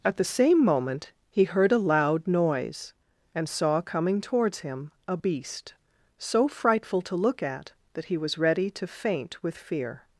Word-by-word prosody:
At 195 - +1
the 190 - +2
same 280 - +5
moment 130 - 0 0.2
he 195 - +4
heard 190 +3 +3
a 230 -4 +3
loud 155 0 +3
noise, 170 -7 -1 0.4
and 160 -1 -3
saw 155 -1 +1
coming 180 +4 -1
towards 225 -2 0
him 140 0 -9 0.2
a 185 0 -2
beast, 165 -6 -5 0.4
so 245 +6 +2
frightful 220 -7 +1
to 180 0 -6
look 235 +8 0
at 135 -2 -6 0.2
that 160 -1 -8
he 175 0 -2
was 155 -1 -3
ready 165 +4 +2
to 190 -1 -8
faint 200 0 -5
with 170 -1 -5
fear. 155 -10 -7
175 Hz, 170 wpm, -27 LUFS, 155-200 Hz, 0.4 s, same